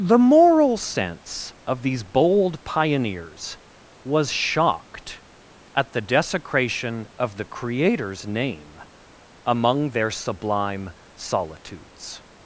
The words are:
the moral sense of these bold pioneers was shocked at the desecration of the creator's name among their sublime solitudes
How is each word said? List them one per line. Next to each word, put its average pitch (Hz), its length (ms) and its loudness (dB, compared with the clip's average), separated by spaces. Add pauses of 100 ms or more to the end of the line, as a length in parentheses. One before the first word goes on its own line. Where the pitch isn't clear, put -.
the 196 140 6
moral 294 600 6
sense - 760 -6 (140)
of 127 160 -4
these 127 200 -2
bold 175 600 2
pioneers 117 960 -4 (440)
was 147 280 0
shocked - 920 -4 (540)
at 135 160 0
the 120 100 -4
desecration 123 1040 -2 (120)
of 117 160 -4
the 101 100 -6
creator's 123 800 -4
name 104 540 -6 (680)
among 123 460 2
their 110 180 0
sublime 101 840 -4 (200)
solitudes - 1080 -8 (220)